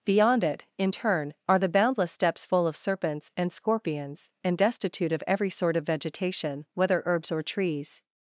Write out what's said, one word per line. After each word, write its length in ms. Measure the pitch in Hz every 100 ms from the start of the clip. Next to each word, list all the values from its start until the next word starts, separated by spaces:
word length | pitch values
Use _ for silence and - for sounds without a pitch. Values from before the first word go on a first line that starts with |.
Beyond 400 | - 202 214 247
it, 220 | 170 143 - -
in 120 | 190
turn, 440 | - 226 175 147 - -
are 120 | 190
the 80 | 180
boundless 460 | 190 233 254 170
steppes 320 | - 175 - -
full 200 | 180 170
of 120 | 151
serpents 540 | - 196 160 151 - -
and 160 | 180
scorpions, 800 | - 220 220 170 147 143 147 - _
and 120 | 180 175
destitute 560 | 208 - 180 - 165
of 120 | 156 -
every 240 | 196 196
sort 260 | - 175 165
of 120 | 156
vegetation, 760 | 156 156 - 185 185 151 139 151 -
whether 260 | 185 180 -
herbs 260 | 170 160
or 100 | 160
trees. 640 | 156 - 185 147 147 - _ _